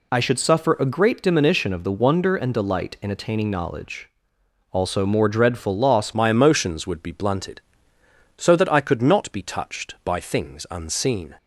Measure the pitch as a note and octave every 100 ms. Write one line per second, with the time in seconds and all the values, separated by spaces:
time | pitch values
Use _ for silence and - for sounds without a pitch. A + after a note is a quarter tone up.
0 | _ B2 - B2+ - D#3+ E3 - C3+ B2+
1 | G#3 B3+ F#3+ E3 D3 F#3 - F2+ F2+ G2
2 | B2 E3+ F#3 F#3 B2+ A#2 G2 F2+ F2+ -
3 | G2+ G2 - A2 G#2+ F#2+ E2 D2+ F2+ -
4 | - _ _ _ _ _ _ F#2 F#2 G#2
5 | G2 G#2+ G#2+ G#2+ A#2+ A#2+ G#2+ F#2+ C3+ A2+
6 | - A2+ A2+ A2+ C#3+ D3+ F#2 D#2+ F#2+ E2
7 | F2 D#2+ G2+ G2 - - _ _ _ _
8 | _ _ _ _ - F3 F#3 D3 - A#2
9 | B2+ G3+ - G2+ - - - - - -
10 | - F2 - B2+ D#2 C#2+ - F2 D#2+ -
11 | C3+ G#2+ D2+ -